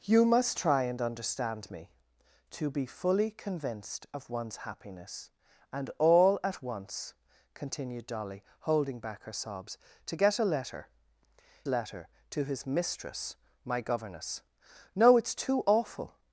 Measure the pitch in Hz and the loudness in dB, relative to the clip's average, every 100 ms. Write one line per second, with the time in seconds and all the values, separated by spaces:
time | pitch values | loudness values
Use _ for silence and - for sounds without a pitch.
0 | - 226 233 240 247 - 175 139 127 123 | 6 6 8 6 4 0 4 4 2 0
1 | 117 117 113 - 117 110 - 90 85 _ | -2 -2 -6 -4 -4 -4 -8 -12 -12 _
2 | _ _ _ _ _ - 151 143 131 - | _ _ _ _ _ -6 -4 -2 -6 -2
3 | 180 196 220 - 208 180 143 107 - - | 0 2 0 -4 -6 -4 -4 -6 -10 -14
4 | - 143 - 120 113 - 117 - 104 90 | -10 -12 -6 -6 -6 -8 -10 -10 -12 -12
5 | 95 - - _ _ _ _ 139 135 - | -12 -14 -16 _ _ _ _ -6 -6 2
6 | 160 170 190 202 196 - 127 107 98 - | 6 8 6 4 -4 -6 -8 -8 -8 -12
7 | - _ _ _ _ - 139 - 127 120 | -12 _ _ _ _ -12 -8 -6 -6 -8
8 | 117 113 104 98 _ _ - 156 139 123 | -8 -6 -6 -8 _ _ 2 2 2 -4
9 | 113 104 - 104 - 98 98 - - _ | -8 -10 -10 -8 -6 -8 -10 -16 -18 _
10 | - 160 202 208 208 147 127 73 - _ | -10 2 2 4 0 0 -4 -12 -14 _
11 | _ _ _ _ _ _ 135 123 110 98 | _ _ _ _ _ _ -2 -2 -2 -10
12 | 82 _ _ 156 139 135 135 143 175 - | -14 _ _ -4 -2 -4 -2 -2 -2 -6
13 | 73 - - - _ _ 123 123 117 117 | -10 -10 -12 -14 _ _ -6 -4 -2 -4
14 | 107 85 - - _ _ _ - - 190 | -4 -12 -10 -12 _ _ _ -20 -10 6
15 | 233 247 226 - - 262 - 214 226 - | 8 8 4 -6 0 0 4 2 2 -10
16 | - _ _ | -12 _ _